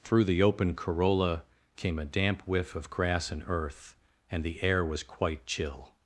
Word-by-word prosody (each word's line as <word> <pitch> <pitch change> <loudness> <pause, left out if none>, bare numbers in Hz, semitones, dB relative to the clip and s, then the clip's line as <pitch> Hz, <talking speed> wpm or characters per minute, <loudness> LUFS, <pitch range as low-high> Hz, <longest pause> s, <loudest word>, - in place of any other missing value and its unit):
Through 115 0 +6
the 95 -3 +3
open 100 -4 +4
corolla 90 -1 +2 0.3
came 85 -5 -2
a 75 - -5
damp 95 +7 +1
whiff 90 -1 -1
of 85 0 -7
grass 90 -2 0
and 75 - -7
earth, 80 -5 -5 0.4
and 80 - -2
the 85 +2 -6
air 95 -1 +4
was 80 -2 -3
quite 80 - -3
chill. - - -4
90 Hz, 180 wpm, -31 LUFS, 80-95 Hz, 0.4 s, Through